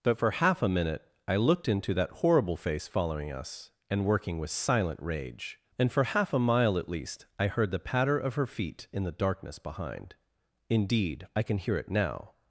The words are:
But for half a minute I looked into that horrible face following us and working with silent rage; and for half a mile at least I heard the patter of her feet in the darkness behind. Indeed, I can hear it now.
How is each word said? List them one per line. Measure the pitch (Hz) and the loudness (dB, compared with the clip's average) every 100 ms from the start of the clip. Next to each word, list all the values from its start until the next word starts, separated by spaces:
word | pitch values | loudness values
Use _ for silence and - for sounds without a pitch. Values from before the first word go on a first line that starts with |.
But | 123 113 | 2 2
for | 117 | 2
half | - 175 180 | 4 2 4
a | 104 | 2
minute | 90 82 78 _ _ - | 2 2 -2 _ _ -2
I | |
looked | 98 120 180 - | 2 4 2 2
into | 98 - | 0 0
that | 90 87 | 0 -2
horrible | - 170 165 90 82 | 0 4 4 4 -2
face | 85 78 - | -2 -2 -2
following | 101 85 76 76 | -2 0 -2 -4
us | 67 65 - - _ _ | -8 -10 -14 -18 _ _
and | 101 | -2
working | 98 104 - 82 | 2 0 0 -4
with | 78 | -4
silent | - - 120 90 - | -4 0 2 2 -2
rage; | 82 78 64 58 - - _ - | -4 -4 -6 -10 -14 -14 _ 0
and | 123 | 2
for | - | 2
half | 127 208 196 | 0 0 0
a | 131 | 2
mile | 120 120 117 92 | 2 4 4 2
at | - | -2
least | 85 64 - - - | -6 -6 -12 -18 -2
I | 101 | 0
heard | - 104 | 2 0
the | 90 | 0
patter | - 127 135 147 | -2 0 2 0
of | 131 | -2
her | 139 | -2
feet | 131 - 85 - - | -4 -2 -6 -6 -8
in | 98 | -4
the | 92 | -4
darkness | 80 98 92 - - | 0 0 0 -8 -10
behind. | 76 78 78 50 50 - _ _ _ _ _ | -10 -6 -6 -8 -12 -18 _ _ _ _ _
Indeed, | 113 98 117 90 65 87 | 0 2 2 0 -4 -6
I | 107 | -4
can | - 101 | 0 -2
hear | - 87 | 0 -2
it | - | 0
now. | 104 87 50 - _ _ | 0 0 -4 -12 _ _